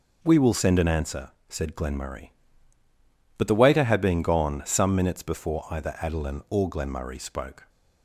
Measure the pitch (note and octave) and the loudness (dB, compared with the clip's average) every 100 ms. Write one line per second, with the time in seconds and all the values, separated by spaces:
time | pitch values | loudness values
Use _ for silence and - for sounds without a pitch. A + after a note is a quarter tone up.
0 | _ _ D#3+ E3 B2+ G2+ G2 F2+ E2+ D#2+ | _ _ 4 6 6 4 2 4 4 0
1 | D#2 C#2+ C2+ _ _ - D#2 - D2+ C#2 | -2 -8 -12 _ _ -8 -8 -6 -6 -6
2 | C2+ B1+ - _ _ _ _ _ _ _ | -8 -12 -18 _ _ _ _ _ _ _
3 | _ _ _ - G#2 G#2+ C3 D#3 A#2+ G#2 | _ _ _ -6 0 6 6 6 2 2
4 | G2 E2+ E2 E2 D2+ C#2+ - - F#2+ F#2+ | 2 0 2 0 0 -4 -4 0 2 2
5 | F2+ - - D#2+ - D#2 - D#2+ D2+ - | 0 -2 -8 -8 -6 -8 -6 -8 -8 -8
6 | E2 D#2+ C#2+ C#2+ - G#2 F#2 D2+ C#2 C2+ | -6 -6 -6 -8 -6 -4 -2 -4 -6 -8
7 | B1+ C2+ - - C2+ - - _ _ _ | -10 -12 -10 -10 -10 -16 -20 _ _ _